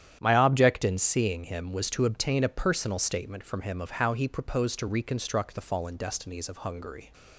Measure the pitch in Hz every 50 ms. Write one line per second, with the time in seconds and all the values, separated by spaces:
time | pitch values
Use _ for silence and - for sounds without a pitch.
0 | - - - - - 113 117 120 131 135 135 127 127 127 - - - 104 95 92
1 | - - - 131 117 104 87 85 85 - 95 85 85 92 92 95 101 - - -
2 | 127 117 110 - - 143 135 139 131 123 - - - 185 170 - - 110 98 92
3 | - - - 90 - - 98 101 - - - 95 - 101 92 90 87 - - -
4 | 123 117 117 117 135 127 - - 120 - - 127 120 120 - - 120 98 101 117
5 | 117 - 131 117 - - - 110 101 - - 107 - - 98 90 85 87 87 87
6 | 90 92 - - - 92 90 87 85 - 90 - - 98 87 87 87 - 65 -
7 | - - - - - - -